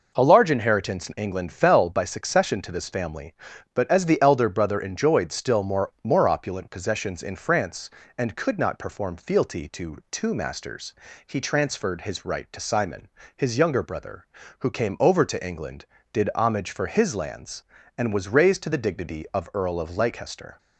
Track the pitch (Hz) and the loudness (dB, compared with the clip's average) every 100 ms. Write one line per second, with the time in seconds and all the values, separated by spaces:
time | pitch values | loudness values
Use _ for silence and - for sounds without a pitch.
0 | _ - 135 208 190 131 110 104 95 95 | _ 2 8 8 8 2 2 2 0 -6
1 | - - 104 92 87 - 170 151 87 92 | -8 -6 -4 -4 -6 2 6 6 4 0
2 | 92 - - 185 190 107 - 87 - 95 | -4 -6 0 2 2 -4 -4 -8 -6 -6
3 | 85 76 73 _ - - _ - 127 185 | -6 -8 -14 _ -20 -20 _ -2 2 2
4 | 170 156 139 135 113 101 101 101 95 95 | 4 6 6 6 2 2 0 0 -4 0
5 | 143 147 87 - - 110 98 98 95 _ | 4 4 0 -6 0 0 0 -2 -2 _
6 | 110 175 120 78 - 92 - 95 101 107 | 0 4 4 2 -2 -8 -8 -6 -2 -2
7 | 101 87 - 92 - 165 95 - - - | -4 -6 -10 -8 0 0 0 -8 -16 -20
8 | - - 120 - - 202 110 - 95 - | -16 -6 -4 -2 -4 0 -2 -2 -10 -6
9 | 98 87 - 190 - 87 76 - 82 73 | -6 -6 -2 0 0 -4 -10 -10 -10 -10
10 | _ - 226 156 69 - - - - _ | _ -6 -4 -2 -6 -8 -12 -12 -16 _
11 | - - _ 139 - 147 147 - 98 87 | -20 -20 _ -6 -2 0 0 -2 -4 -4
12 | - 90 - 76 - - - 110 98 - | -6 -8 -6 -6 -8 -12 -2 0 0 -6
13 | - _ - _ 135 113 165 123 82 80 | -18 _ -20 _ -2 2 2 2 -2 -8
14 | 101 104 _ - - _ 131 - 107 95 | -10 -16 _ -20 -20 _ -4 0 -2 4
15 | 151 185 139 - 90 80 69 67 - _ | 4 4 2 0 -6 -6 -8 -10 -18 _
16 | _ 113 98 - 113 107 92 - 90 - | _ -2 0 2 2 0 -4 -6 -2 0
17 | 220 104 73 58 - - _ - _ - | 0 -2 -6 -10 -14 -16 _ -20 _ -4
18 | 117 101 92 127 180 185 170 151 110 85 | 0 0 2 6 6 4 -2 -2 -2 -4
19 | 80 78 78 98 87 101 92 87 82 90 | -6 -8 -4 -6 -4 -4 -2 -2 -4 0
20 | 117 - - - - - _ | -2 -2 -14 -14 -16 -20 _